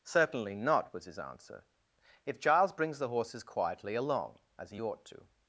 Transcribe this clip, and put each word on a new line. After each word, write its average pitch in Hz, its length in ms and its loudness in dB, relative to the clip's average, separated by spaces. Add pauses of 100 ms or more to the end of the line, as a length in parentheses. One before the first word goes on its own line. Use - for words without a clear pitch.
Certainly 127 520 2
not," 120 380 0
was 90 120 -10
his 90 140 -12
answer, - 460 -14 (600)
if - 140 -8
Giles 170 320 6
brings 156 280 -4
the 135 100 -2
horses 117 340 -2
quietly 95 520 -4
along, 120 440 -2 (200)
as 90 100 -12
he 104 120 -10
ought 110 260 -6
to. - 200 -20 (220)